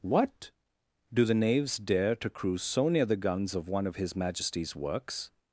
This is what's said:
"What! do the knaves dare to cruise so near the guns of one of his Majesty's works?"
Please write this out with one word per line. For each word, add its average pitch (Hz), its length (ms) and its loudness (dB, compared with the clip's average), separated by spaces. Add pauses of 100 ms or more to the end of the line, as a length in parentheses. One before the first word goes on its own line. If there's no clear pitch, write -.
"What! 170 500 0 (600)
do 117 120 6
the 110 80 4
knaves 117 440 2
dare 101 400 2
to - 120 -4
cruise 92 340 -2
so 135 260 0
near 165 160 4
the 107 120 2
guns 95 380 -2
of 85 120 -4
one 98 200 -2
of 90 100 -4
his 92 180 -2
Majesty's 90 600 -4
works?" 71 560 -6 (220)